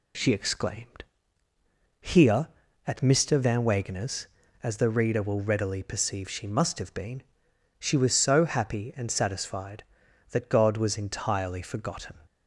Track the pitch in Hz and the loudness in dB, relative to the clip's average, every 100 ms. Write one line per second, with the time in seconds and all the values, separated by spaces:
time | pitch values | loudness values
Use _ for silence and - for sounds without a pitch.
0 | _ - 135 101 - - - 98 - - | _ -2 0 0 -2 -4 -4 -6 -16 -20
1 | - _ _ _ _ _ _ _ _ _ | -20 _ _ _ _ _ _ _ _ _
2 | - 185 131 107 160 _ _ _ - - | 4 6 8 6 -2 _ _ _ -8 0
3 | 131 135 - 147 123 120 117 98 95 92 | 4 4 4 2 2 2 2 0 -2 -6
4 | 120 - - _ _ _ 120 104 117 113 | -6 -8 -12 _ _ _ -8 0 2 2
5 | 113 110 101 101 101 104 98 95 - 110 | 2 0 -2 -2 0 0 0 -4 -6 -4
6 | - 101 95 - 101 107 165 - - - | -4 -4 -8 -10 -4 0 0 -2 -8 -8
7 | 98 131 _ _ _ _ _ _ - 143 | -8 -10 _ _ _ _ _ _ 0 2
8 | 127 - - 143 165 131 110 107 110 143 | 4 2 4 4 4 0 -2 -6 -8 -8
9 | 117 - 104 92 - 98 95 107 _ _ | -6 -2 -2 -2 -8 -8 -10 -16 _ _
10 | _ _ _ 123 - 120 110 107 110 107 | _ _ _ -6 2 4 4 4 -2 -2
11 | 101 - - 98 92 92 - 110 104 - | -6 -6 -2 -2 -2 -6 -8 -8 -8 -10
12 | - - - _ | -16 -18 -20 _